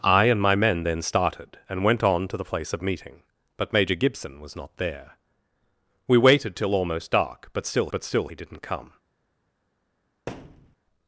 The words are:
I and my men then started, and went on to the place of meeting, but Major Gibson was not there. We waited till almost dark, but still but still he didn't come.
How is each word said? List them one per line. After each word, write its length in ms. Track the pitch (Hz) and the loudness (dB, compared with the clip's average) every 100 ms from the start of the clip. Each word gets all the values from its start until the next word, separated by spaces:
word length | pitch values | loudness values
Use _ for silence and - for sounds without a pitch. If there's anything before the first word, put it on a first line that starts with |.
I 220 | 98 95 | 6 6
and 160 | 113 107 | 6 4
my 140 | 101 | 2
men 280 | 98 110 87 | 2 2 0
then 180 | 85 82 | -2 -2
started, 580 | - 95 87 - - - - | -2 0 0 -4 -20 -20 -10
and 140 | 92 | -2
went 200 | 101 117 | 0 2
on 240 | 104 87 92 | 2 2 -2
to 80 | 92 | -8
the 80 | |
place 280 | 92 85 78 | -6 -6 -6
of 80 | 85 | -6
meeting, 400 | 95 90 - 76 _ _ _ | -4 -6 -10 -20 _ _ _
but 180 | - 98 | -10 0
Major 220 | 107 95 | 2 2
Gibson 440 | 87 131 - 78 71 | 2 0 -2 -14 -14
was 160 | 73 | -16
not 220 | - 71 - | -14 -14 -6
there. 400 | 90 71 71 _ _ _ _ _ _ _ _ _ - | -6 -6 -16 _ _ _ _ _ _ _ _ _ 2
We 100 | 123 | 6
waited 380 | 127 143 107 | 8 6 0
till 180 | - 101 | -4 0
almost 380 | 98 87 82 - | 0 0 -4 0
dark, 400 | 110 73 - - | 0 0 -6 -10
but 120 | - | -8
still 240 | - 127 87 | -2 -2 -2
but 120 | - | -4
still 240 | - 120 | -2 -2
he 100 | 76 | -2
didn't 280 | 85 85 - | -10 -14 -14
come. 300 | - 80 60 _ _ _ _ _ _ _ _ _ _ _ _ _ - - - - _ _ _ _ | -8 -8 -8 _ _ _ _ _ _ _ _ _ _ _ _ _ -14 -14 -20 -20 _ _ _ _